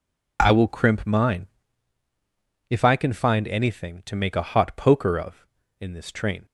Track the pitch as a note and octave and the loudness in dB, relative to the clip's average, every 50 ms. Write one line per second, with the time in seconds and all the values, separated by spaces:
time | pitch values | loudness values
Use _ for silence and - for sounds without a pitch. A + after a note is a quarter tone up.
0 | _ _ _ _ _ _ _ - A2+ G#2+ A2 A2+ A#2 A2 - - - A#2 A2 G#2 | _ _ _ _ _ _ _ 2 4 4 6 4 4 0 0 2 2 2 2 2
1 | - G#2+ G#2 G#2+ A#2 B2+ G2 F2+ F#2 _ _ _ _ _ _ _ _ _ _ _ | -2 -2 0 0 0 0 -2 -6 -10 _ _ _ _ _ _ _ _ _ _ _
2 | _ _ _ _ _ _ _ _ _ _ _ _ _ _ A#2+ A2 - B2 C3 - | _ _ _ _ _ _ _ _ _ _ _ _ _ _ -2 2 4 2 2 2
3 | - C#3 A#2 - - B2 A2+ G#2+ G#2+ - G2 G#2+ A#2+ B2 - - - E2+ E2+ F2+ | -2 -4 -4 -2 0 0 0 0 -2 -2 -2 -2 -2 -2 -2 -4 -12 -12 -12 -14
4 | - - G2+ G2 G2 F#2+ - F2 F2 - - A2+ G2 - - - - C#3+ C#3+ - | -12 -10 -6 -4 -4 -2 -2 -4 -6 0 0 0 0 0 -4 0 4 4 4 4
5 | - - F2 E2 - - - _ _ _ _ _ _ _ _ _ G2 F#2 F2 E2 | 2 -2 -2 -2 -4 -8 -14 _ _ _ _ _ _ _ _ _ -14 -12 -12 -12
6 | - - _ - - G#2 F2+ F2 G2 _ | -16 -16 _ -6 -4 -4 -4 -6 -10 _